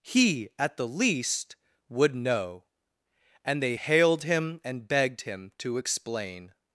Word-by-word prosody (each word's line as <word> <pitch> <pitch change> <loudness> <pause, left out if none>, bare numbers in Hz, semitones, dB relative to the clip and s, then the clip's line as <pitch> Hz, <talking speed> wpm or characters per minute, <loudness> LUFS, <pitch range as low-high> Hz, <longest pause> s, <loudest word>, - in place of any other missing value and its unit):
He, 200 - +3
at 140 +2 -2
the 125 - -3
least, 150 - 0 0.3
would 140 +3 +2
know, 115 -8 -3 0.8
and 140 +1 -1
they 125 -3 0
hailed 160 +5 +4
him 160 0 -1
and 125 -3 -8
begged 130 -3 +2
him 95 +2 -11
to 125 0 -4
explain. 100 -7 -4
125 Hz, 135 wpm, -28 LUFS, 115-155 Hz, 0.8 s, hailed